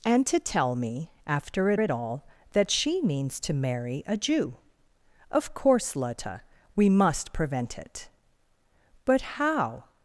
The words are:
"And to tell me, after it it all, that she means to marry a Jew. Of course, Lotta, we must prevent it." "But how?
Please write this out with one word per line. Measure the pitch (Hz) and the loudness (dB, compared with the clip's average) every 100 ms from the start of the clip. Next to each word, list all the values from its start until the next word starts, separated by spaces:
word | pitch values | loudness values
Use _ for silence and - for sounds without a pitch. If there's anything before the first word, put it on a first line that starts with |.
"And | 226 247 262 | 4 4 4
to | 339 | 0
tell | - 180 131 | 0 0 0
me, | 123 117 120 165 _ - | 0 -4 -6 -10 _ -4
after | 147 - - 190 | -4 -2 -2 2
it | 208 | 2
it | 220 | 0
all, | 120 113 127 - _ _ | -2 -4 -8 -10 _ _
that | 208 196 | 0 2
she | - 294 370 | 0 0 0
means | 247 139 135 - | 0 0 -2 -6
to | - | -4
marry | 143 135 123 120 135 - | -2 -2 -2 -4 -8 -4
a | 208 | -4
Jew. | - 311 180 139 _ _ _ _ _ _ - | 0 0 -2 -8 _ _ _ _ _ _ -2
Of | 302 - | -2 -2
course, | - 269 247 - | 0 4 4 2
Lotta, | 139 123 120 110 92 _ _ _ | -4 -4 -6 -10 -12 _ _ _
we | - 202 | 4 6
must | 190 190 143 - | 6 4 2 -6
prevent | - 156 135 123 - | -4 -2 -2 -4 -8
it." | - - - _ _ _ _ _ _ _ _ _ | -14 -16 -18 _ _ _ _ _ _ _ _ _
"But | - 262 | 2 2
how? | - - 302 311 117 120 - _ | 0 -2 0 0 -2 -4 -18 _